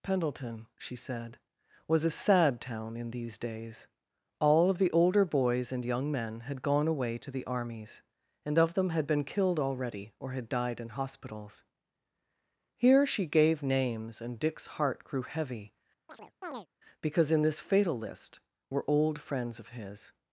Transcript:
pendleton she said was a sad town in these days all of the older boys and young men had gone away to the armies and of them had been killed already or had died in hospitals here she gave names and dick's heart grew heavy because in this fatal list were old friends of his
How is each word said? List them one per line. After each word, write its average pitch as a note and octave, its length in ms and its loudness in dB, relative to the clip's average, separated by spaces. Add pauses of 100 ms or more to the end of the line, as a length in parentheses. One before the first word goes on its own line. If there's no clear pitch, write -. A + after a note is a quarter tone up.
pendleton C#3 600 -2 (120)
she - 180 -10
said A#2 420 -8 (500)
was D#3+ 180 4
a E3 40 4
sad D#3+ 500 4
town A2+ 380 -6
in A#2 140 -6
these A#2 260 -6
days A2+ 500 -8 (520)
all D#3 300 6
of F3+ 100 0
the F#3 120 4
older F3+ 340 6
boys B2+ 460 2
and B2 140 -2
young B2+ 260 0
men A#2 300 -4
had C3 220 -6
gone D3 240 2
away B2 320 -2
to - 120 -10
the B2+ 140 -4
armies A#2 560 -6 (420)
and D3 140 0
of E3 160 4
them F#3+ 160 0
had D#3+ 160 0
been D3 180 0
killed F3+ 360 0
already B2 600 -4
or C3 120 -8
had B2+ 180 -6
died B2 300 -2
in A#2 100 -8
hospitals A2+ 760 -8 (1120)
here C4+ 300 6
she G#3 220 -2
gave D#3 340 4
names B2 600 0
and A#2 180 -6
dick's D#3 260 -2
heart - 380 -2
grew C3+ 180 -4
heavy B2 520 -6 (1300)
because D3+ 280 2
in D#3 120 4
this D3+ 180 0
fatal F#3+ 380 2
list - 420 -12 (300)
were C#3 160 -2
old D3+ 340 2
friends A#2+ 380 -4
of A2 100 -14
his G#2 440 -10 (200)